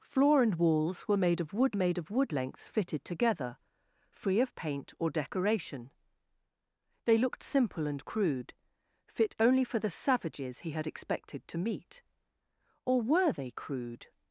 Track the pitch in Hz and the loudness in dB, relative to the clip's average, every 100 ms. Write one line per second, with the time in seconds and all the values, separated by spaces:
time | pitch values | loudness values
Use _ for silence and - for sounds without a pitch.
0 | _ 262 285 294 233 165 170 156 156 185 | _ 2 6 6 4 4 4 4 0 -4
1 | - 202 180 170 160 208 262 202 180 175 | 0 2 4 2 -2 0 0 2 0 -2
2 | 160 226 269 143 131 - - - 175 151 | -2 -2 0 -2 -4 -8 -6 -4 -2 -4
3 | - 170 233 196 123 - _ _ _ _ | -6 0 0 0 -6 -8 _ _ _ _
4 | _ _ 190 190 254 - 160 143 - - | _ _ 0 2 0 -2 -4 -4 -8 -4
5 | 165 151 135 190 190 220 - 131 120 _ | -2 -2 -4 -2 0 0 -4 -10 -12 _
6 | _ _ _ _ _ _ _ _ _ _ | _ _ _ _ _ _ _ _ _ _
7 | - 226 247 - - 285 233 - 147 143 | 2 4 2 -2 -2 2 2 0 -2 -4
8 | - 220 190 131 120 _ _ _ _ _ | -6 0 0 0 -6 _ _ _ _ _
9 | _ - 220 - 226 262 254 220 202 - | _ -2 -2 2 2 4 2 0 -2 -2
10 | - 254 160 - 131 127 165 151 156 - | 0 0 -2 -6 -8 -6 -6 -4 -4 -8
11 | - 180 - 143 - 165 202 175 _ - | -4 -4 -4 -12 -8 -4 -2 -4 _ -20
12 | _ _ _ _ _ _ _ _ - 254 | _ _ _ _ _ _ _ _ 0 0
13 | 226 330 370 170 131 - - 131 120 120 | 4 4 4 0 -6 -8 -6 -4 -4 -10
14 | - _ _ | -16 _ _